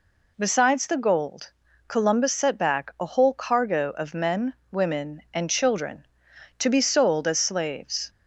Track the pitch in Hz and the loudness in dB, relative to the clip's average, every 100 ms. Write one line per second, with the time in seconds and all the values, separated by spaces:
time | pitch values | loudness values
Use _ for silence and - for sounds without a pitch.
0 | _ _ _ - 208 - 247 277 - 330 | _ _ _ -4 0 4 4 2 -2 0
1 | 226 170 147 - - _ _ _ _ 233 | 2 0 -2 -10 -20 _ _ _ _ 0
2 | 208 220 269 - 277 226 165 139 - - | 2 2 0 0 -2 0 0 0 -4 -10
3 | 180 - 262 262 - 240 240 160 143 - | -4 2 2 2 0 0 2 0 0 -4
4 | 151 165 165 190 247 - _ 190 180 147 | -6 -2 -2 0 -4 -8 _ -2 -2 -2
5 | 147 151 _ 170 170 - 262 202 147 - | -6 -12 _ -6 -4 0 0 0 -4 -10
6 | _ _ _ - - _ 262 269 262 302 | _ _ _ -20 -20 _ 0 2 2 2
7 | 233 156 165 160 - 185 156 135 - - | 4 2 0 -2 -2 -2 -4 -6 -8 -8
8 | - _ | -10 _